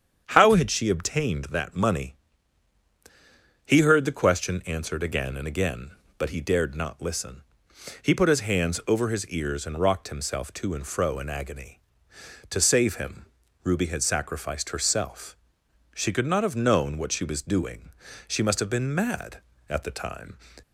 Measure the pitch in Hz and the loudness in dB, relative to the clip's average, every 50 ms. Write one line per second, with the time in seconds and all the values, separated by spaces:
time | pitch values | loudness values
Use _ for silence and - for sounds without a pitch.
0 | _ _ _ _ _ - - 165 202 220 220 180 139 104 - - 113 107 95 82 | _ _ _ _ _ 4 8 8 10 10 8 6 4 2 -2 0 2 2 2 0
1 | - - - 151 151 123 80 71 69 - - 85 73 - - 87 101 117 92 71 | -2 -4 -2 -2 -2 0 -2 -2 -4 -4 -4 -4 -4 -4 -2 0 2 2 2 0
2 | 67 69 - _ _ _ _ _ _ _ _ _ _ _ _ _ _ _ _ _ | -4 -8 -12 _ _ _ _ _ _ _ _ _ _ _ _ _ _ _ _ _
3 | _ - _ _ _ - _ _ _ _ _ _ _ - 131 151 156 151 156 151 | _ -20 _ _ _ -20 _ _ _ _ _ _ _ 4 6 6 8 8 6 6
4 | 135 147 - - - 95 90 - - - 90 90 - - 80 80 78 - - 78 | 4 0 -2 4 4 4 4 4 0 -4 -4 -4 -4 -4 -4 -4 -4 -4 -4 -4
5 | 85 80 78 76 65 65 65 69 69 78 69 90 92 85 62 60 64 67 - _ | -4 -2 -2 -2 -2 -4 -6 -6 -6 -4 -2 0 0 0 -2 -6 -12 -14 -18 _
6 | _ _ _ _ 76 71 - 85 73 - 90 87 82 71 69 78 80 76 - _ | _ _ _ _ -6 -4 -4 -4 0 2 2 2 2 0 -2 -6 -6 -8 -8 _
7 | 80 82 80 - - 67 67 69 - _ _ _ _ _ _ - - - - - | -8 -6 -6 -6 -8 -8 -14 -16 -20 _ _ _ _ _ _ -20 -18 -18 -18 -4
8 | - - 165 - 185 165 151 139 101 107 101 90 85 85 85 - - - 110 110 | 0 0 4 4 6 4 4 2 2 0 2 2 2 2 0 -2 0 0 2 2
9 | 120 110 113 101 - - 87 82 76 71 71 71 - 78 78 78 92 95 95 - | 2 0 -2 -4 -4 -4 -4 -4 -2 -2 -4 -4 -6 -8 -2 2 2 2 2 0
10 | _ - - 71 67 - - 67 64 - - - - 98 82 71 67 - - - | _ -10 -8 -6 -6 -4 -4 -6 -6 -8 -10 -6 -4 -4 -4 -4 -8 -6 -2 0
11 | 90 78 65 65 69 73 73 71 69 - - 67 67 - - _ _ _ _ _ | 0 0 0 -4 -6 -6 -6 -8 -8 -8 -10 -14 -14 -18 -20 _ _ _ _ _
12 | _ _ - - - - - - - - - 98 - - - 123 120 110 - - | _ _ -20 -20 -20 -20 -20 -20 -14 -4 0 2 2 4 4 4 4 2 0 -4
13 | 69 69 - - - _ _ _ _ _ _ _ _ 90 90 85 90 82 85 82 | -8 -10 -10 -16 -20 _ _ _ _ _ _ _ _ 0 0 2 0 -2 -2 -2
14 | - - - 76 - - 78 76 - 71 73 73 - - - 76 - - - 110 | -2 0 0 -2 -2 -4 -8 -8 -6 -8 -6 -6 -6 -6 -4 -2 -2 0 0 0
15 | 71 - - - - - - _ _ _ _ _ _ _ _ _ _ _ _ - | -2 -4 -10 -16 -18 -18 -20 _ _ _ _ _ _ _ _ _ _ _ _ -4
16 | - 113 95 123 123 151 175 202 226 202 131 117 117 123 113 85 71 71 73 78 | -4 -2 0 0 0 0 0 0 0 0 -2 0 4 4 4 4 4 0 -4 -6
17 | 78 76 - - 90 76 78 - - - 101 92 71 60 60 57 - - - _ | -4 -4 -4 -4 -4 -4 -4 -6 -2 0 0 0 0 -2 -8 -12 -16 -20 -20 _
18 | - - - - - - - - 110 104 104 - 110 101 123 120 127 135 143 170 | -20 -20 -20 -20 -10 -6 -2 0 2 2 2 0 0 -2 -2 -2 -2 -2 -2 -2
19 | 214 247 - - - - - - _ _ _ _ _ - 73 71 - - 67 - | -2 -2 -4 -6 -8 -14 -16 -18 _ _ _ _ _ -6 -6 -4 -4 -6 -8 -8
20 | - - - - - - - - - - - - - _ | -8 -8 -8 -10 -14 -16 -18 -20 -20 -20 -20 -20 -20 _